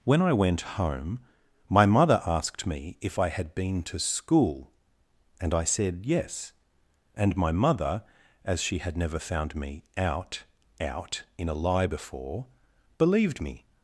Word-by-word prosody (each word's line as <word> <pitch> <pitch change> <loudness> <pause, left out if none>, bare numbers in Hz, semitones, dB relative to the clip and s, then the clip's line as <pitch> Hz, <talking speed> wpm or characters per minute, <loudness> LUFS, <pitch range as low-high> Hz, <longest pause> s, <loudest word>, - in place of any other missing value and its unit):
When 135 +8 +5
I 185 -1 +4
went 90 -4 +1
home 80 - -3 0.5
my 105 +2 +9
mother 115 +12 +7
asked 85 -2 -2
me - - -6
if - - -5
I - - +2
had 80 -4 -6
been 95 -1 -2
to - - -8
school, 65 +1 +2 0.7
and 80 - -2
I 80 -1 +2
said 90 +1 +1
yes, 170 +5 -2 0.6
and 100 -3 +1
my 90 -4 +2
mother, 85 - +1 0.4
as - - -1
she - - -1
had 90 -2 -6
never 80 -2 -2
found 75 0 -4
me 75 +1 -8
out 95 -2 -3 0.4
out - - -5 0.2
in 85 - -4
a 80 - -2
lie 90 +4 +1
before, 70 - -6 0.5
believed 175 - +4
me. 70 -5 -9
90 Hz, 150 wpm, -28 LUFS, 80-105 Hz, 0.7 s, my